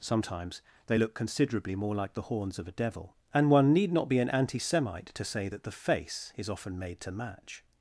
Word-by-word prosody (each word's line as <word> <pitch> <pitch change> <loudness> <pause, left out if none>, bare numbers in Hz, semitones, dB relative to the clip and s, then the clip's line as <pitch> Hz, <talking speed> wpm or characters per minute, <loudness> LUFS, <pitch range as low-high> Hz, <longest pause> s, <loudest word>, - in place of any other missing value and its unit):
Sometimes 95 -6 -3 0.3
they 115 - +3
look 110 0 +3
considerably 110 -4 -1
more 105 +1 -2
like 100 -1 -4
the - - -5
horns 100 -6 -4
of - - -8
a - - -10
devil; 100 -2 -5 0.2
and 145 0 +6
one 140 0 +9
need 185 +2 +4
not 160 -3 +2
be 130 -1 +4
an 125 - +2
Anti 130 -1 +1
Semite 120 - -1
to - - -6
say 100 -1 -3
that 100 +1 -9
the - - -8
face - - -2
is - - -6
often 90 -1 -7
made 90 -1 -9
to 95 - -8
match. 115 +5 -10
110 Hz, 225 wpm, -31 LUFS, 95-130 Hz, 0.3 s, one